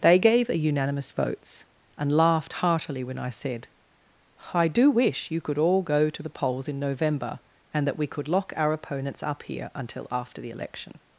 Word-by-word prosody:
They 175 - +9
gave 230 +5 +5
a - - +1
unanimous 140 -3 0
votes, - - -3 0.3
and 145 -1 0
laughed 160 0 +4
heartily 155 -7 0
when 130 +1 -7
I 125 - -4
said, 120 0 -6 0.9
"I 170 -1 +5
do 245 - +6
wish 245 -8 +2
you 165 +1 -2
could 145 -1 -3
all 180 +5 +4
go 150 -2 +3
to 155 - -6
the 155 - -7
polls 135 -2 -2
in 140 -1 -4
November 145 +1 -1 0.3
and 150 -1 +1
that 140 - -1
we 150 - +1
could 145 0 -7
lock 190 +3 0
our 155 -1 +2
opponents 140 -3 -5
up 145 -1 -4
here - - -7
until 130 -4 -8
after 125 0 -5
the 120 - -9
election." 115 - -10
150 Hz, 195 wpm, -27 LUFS, 140-165 Hz, 0.9 s, They